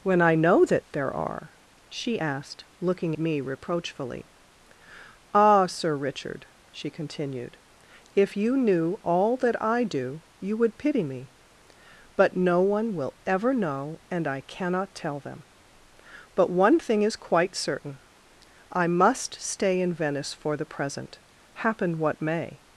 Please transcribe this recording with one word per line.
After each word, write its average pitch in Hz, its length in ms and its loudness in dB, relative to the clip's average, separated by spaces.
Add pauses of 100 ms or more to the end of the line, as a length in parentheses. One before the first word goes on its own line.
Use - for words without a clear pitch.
"When 185 180 4
I 170 120 6
know 175 320 6
that - 280 0
there 143 200 -4
are?" - 400 -6 (340)
she - 320 -6
asked, 143 460 -8 (160)
looking 175 380 -2
me 156 240 -2
reproachfully. 131 880 -8 (1040)
"Ah, 208 320 8
Sir 170 320 -2
Richard," - 500 -8 (240)
she - 200 -10
continued, 139 680 -10 (580)
"if 196 220 2
you 226 220 0
knew 185 440 2
all 190 360 2
that 233 240 0
I 233 220 0
do 147 380 -6 (180)
you 208 180 -4
would 233 180 2
pity 285 260 0
me. 131 280 -8 (840)
But 190 200 4
no 180 240 4
one 208 340 0
will 139 200 -4 (120)
ever 196 280 0
know, 156 560 -4
and 170 180 -2
I 135 140 -6
cannot 185 520 -6
tell 143 260 -8
them. 131 240 -16 (920)
But - 160 4
one 190 280 6
thing 214 240 0
is 214 140 0
quite 180 400 0
certain. 143 420 -6 (720)
I 175 180 0
must 185 520 2
stay 185 400 -2
in 180 140 0
Venice 147 400 -4
for 151 240 -4
the 151 80 -6
present 139 520 -8 (360)
happen 190 440 -2
what 156 220 -2
may. 156 400 -4 (160)